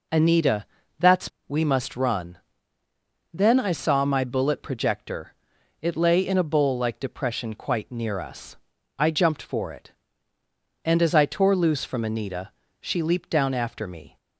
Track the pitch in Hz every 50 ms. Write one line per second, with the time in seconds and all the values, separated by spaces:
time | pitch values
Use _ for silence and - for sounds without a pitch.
0 | _ _ 165 160 160 170 170 170 147 139 110 104 - _ _ _ _ _ _ _
1 | - 180 185 180 - - _ _ _ _ 139 156 160 151 139 131 - - - 120
2 | 131 127 110 92 87 85 87 _ _ _ _ _ _ _ _ _ _ _ _ _
3 | _ _ _ _ _ _ - 165 196 220 247 262 220 202 165 - - 165 143 139
4 | 139 143 139 135 131 123 127 131 131 147 143 - - - 135 117 - 117 104 _
5 | _ - 98 82 78 - _ _ _ _ _ _ _ _ _ _ - 170 160 160
6 | 170 170 170 180 190 - 190 185 175 151 151 151 143 139 131 123 123 120 117 _
7 | - 127 _ - 139 123 113 - - 113 107 - - - 127 113 - _ 127 117
8 | 117 110 101 92 78 67 - - - - - - _ _ _ _ _ _ _ -
9 | 147 165 156 - 180 165 156 - - _ - 113 98 82 76 - _ - _ _
10 | _ _ _ _ _ _ _ _ _ _ _ _ _ _ _ _ _ 165 170 170
11 | 170 156 165 156 147 - - - 196 196 196 185 175 160 156 139 - - - 120
12 | 113 110 110 110 107 98 92 90 95 - _ _ _ _ _ _ - - - 175
13 | 156 160 175 180 _ _ - 151 139 135 135 127 120 117 - - 107 92 90 82
14 | 78 - _ _ _ _ _